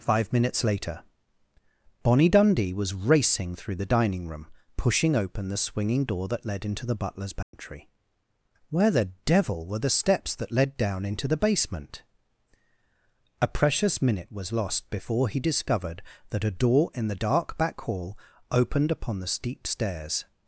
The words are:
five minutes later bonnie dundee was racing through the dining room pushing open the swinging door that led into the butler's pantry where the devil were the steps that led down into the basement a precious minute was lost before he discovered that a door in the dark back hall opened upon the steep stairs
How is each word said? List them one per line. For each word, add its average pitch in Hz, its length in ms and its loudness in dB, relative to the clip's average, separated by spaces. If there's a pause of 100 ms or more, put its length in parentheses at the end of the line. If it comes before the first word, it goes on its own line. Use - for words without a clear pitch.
five 113 320 0
minutes 123 300 0
later 98 400 -2 (960)
bonnie 127 260 6
dundee 170 460 4
was 98 220 -2
racing 98 580 2
through 95 220 -6
the 95 160 -4
dining 98 360 2
room 78 200 -10 (280)
pushing 147 400 2
open 98 340 -2
the 98 80 -4
swinging 113 480 -2
door 95 240 -2
that 120 160 -6
led 101 200 -6
into 104 220 -4
the 120 80 0
butler's 98 380 -6
pantry - 540 -12 (840)
where 185 180 4
the 113 220 2 (140)
devil 101 420 2
were 101 100 -4
the 127 140 0
steps - 460 0
that - 140 -6
led 135 240 2
down 101 300 0
into 104 220 -4
the 147 100 2
basement 117 640 -2 (1400)
a - 40 0
precious - 540 0
minute 110 300 0
was 98 200 -8
lost 110 380 -4
before 117 380 -2
he 131 120 -4
discovered 107 640 -2 (280)
that 104 160 -2
a 107 40 2
door 127 460 2
in 113 120 -2
the 104 80 -2
dark 113 440 -2
back 160 240 -2
hall 92 360 -6 (360)
opened 143 400 2
upon 104 260 -4
the 90 80 -8
steep - 400 -8
stairs 85 600 -6 (200)